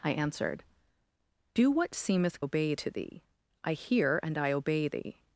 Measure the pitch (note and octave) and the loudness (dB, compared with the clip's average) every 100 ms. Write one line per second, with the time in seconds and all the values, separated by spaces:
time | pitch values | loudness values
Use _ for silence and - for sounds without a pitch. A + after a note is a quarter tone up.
0 | D#3 C#3+ D3 - D#2+ C#2+ - _ _ _ | 0 0 -2 -2 -4 -4 -14 _ _ _
1 | _ _ _ _ _ - B3+ C#4+ E4+ - | _ _ _ _ _ 4 4 4 0 -2
2 | - F#3 F3 - C#3 D#3 D#3 D3 - - | 0 2 2 -2 -2 0 0 0 -4 -6
3 | - - _ _ _ _ E3 D#3 - B3 | -8 -12 _ _ _ _ -4 -4 0 2
4 | C#3 D#3 E3 D3+ C#3+ C#3+ D3 D#3 D3 - | 4 2 0 0 0 0 0 0 0 -4
5 | - - _ | -8 -14 _